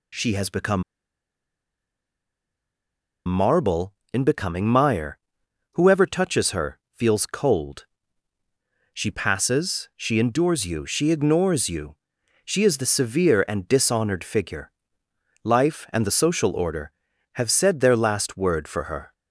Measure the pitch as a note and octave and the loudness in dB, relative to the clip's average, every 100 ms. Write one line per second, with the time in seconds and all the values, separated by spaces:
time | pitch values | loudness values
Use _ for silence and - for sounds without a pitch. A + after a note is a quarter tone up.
0 | _ - B2+ F#2+ F#2+ G2 - G2 F2+ _ | _ -6 -4 -2 -4 -6 -4 -4 -4 _
1 | _ _ _ _ _ _ _ _ _ _ | _ _ _ _ _ _ _ _ _ _
2 | _ _ _ _ _ _ _ _ _ _ | _ _ _ _ _ _ _ _ _ _
3 | _ _ F2+ F#2 G2+ E3+ A2 E2+ F#2 _ | _ _ -4 0 2 2 0 -2 -4 _
4 | _ B2 C3+ C#3+ F#2 F2 G#2+ B2 C#3+ G2 | _ 0 0 0 -4 -2 2 2 2 0
5 | D2+ - _ _ _ _ _ - F3+ F#3+ | -6 -12 _ _ _ _ _ 2 4 4
6 | F#3 - F#3 A#2+ G2+ F#2+ D2 - _ _ | 2 0 -2 0 -2 -2 -6 -8 _ _
7 | A#2 G#2+ - - C#3+ F#2 C#2+ C#2 _ _ | 0 2 -2 -2 0 0 -2 -14 _ _
8 | _ _ _ _ _ _ _ _ _ - | _ _ _ _ _ _ _ _ _ -8
9 | G#2+ - G#2+ F#2+ - B2+ F#3 - - _ | -8 -4 -2 0 0 0 -2 -8 -10 _
10 | - A2 A#2+ B2+ F3 E3 F#2 D#2+ C#2+ - | -2 0 2 0 0 0 -2 -6 -6 -2
11 | D3 D#3+ D3 D#3+ F#3+ D#3 - E2 D2 - | 0 0 2 2 2 0 -2 -6 -10 -16
12 | _ _ _ _ - F#3+ G#3 C#3 B2+ - | _ _ _ _ -6 2 2 2 -2 0
13 | A#2+ C3+ F3 G#2 - G#2 F2+ C3 - A#2 | 0 2 4 4 2 -2 2 2 2 0
14 | G#2+ F#2 - A2 F2 D2+ - _ _ _ | 0 -4 -2 -4 -4 -12 -14 _ _ _
15 | _ _ _ _ G#2+ A#2+ D3 - - A2 | _ _ _ _ 0 2 2 -2 -6 -2
16 | G#2 - D#3+ E3+ G#2 - E2+ D#2 C#2+ _ | 0 2 0 2 -2 0 -4 -4 -10 _
17 | _ _ _ - A#2 - F#3+ D#3+ B2+ A#2 | _ _ _ -6 -2 2 2 4 4 4
18 | A2+ G#2 - - F#2+ D#2+ D2 E2+ D2+ D2 | 2 0 -4 -2 0 0 -4 -8 -6 -10
19 | - _ _ | -12 _ _